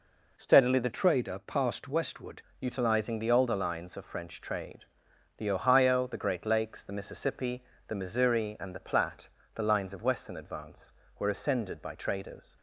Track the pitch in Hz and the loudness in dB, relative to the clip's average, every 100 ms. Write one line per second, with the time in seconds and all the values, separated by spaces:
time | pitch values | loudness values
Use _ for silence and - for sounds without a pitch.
0 | _ _ _ _ - 147 123 131 120 - | _ _ _ _ 8 8 8 2 2 2
1 | 180 139 110 95 - 143 127 - - 151 | 2 2 0 -8 -4 0 0 -2 -4 -4
2 | 156 - 92 85 - _ 127 - 120 110 | -4 -10 -12 -14 -18 _ -6 0 2 2
3 | 107 113 110 123 123 101 90 82 90 - | 0 -2 4 4 4 0 0 -4 -8 -10
4 | - 92 85 - - 92 85 - - _ | -8 -8 -8 -12 -6 -6 -6 -14 -20 _
5 | _ _ _ _ 107 95 127 131 127 127 | _ _ _ _ -2 2 6 6 6 2
6 | 127 107 104 90 110 110 110 - - 101 | -2 -2 -2 -2 2 2 0 -8 -8 -8
7 | - - 139 - 123 123 _ _ - 104 | -6 -2 -4 -2 -4 -4 _ _ -6 -4
8 | 92 113 127 117 107 107 95 90 - 120 | -2 2 2 2 0 -6 -8 -10 0 0
9 | 80 - - _ _ - 107 104 98 95 | 0 -6 -20 _ _ -4 2 2 0 -2
10 | 113 123 - 85 76 80 73 - - _ | -2 -2 -6 -10 -8 -10 -10 -16 -20 _
11 | - - 104 101 - 127 98 80 - - | -20 -2 -2 0 0 0 -2 -6 -10 -6
12 | - 98 95 76 - - | -4 -4 -6 -12 -18 -20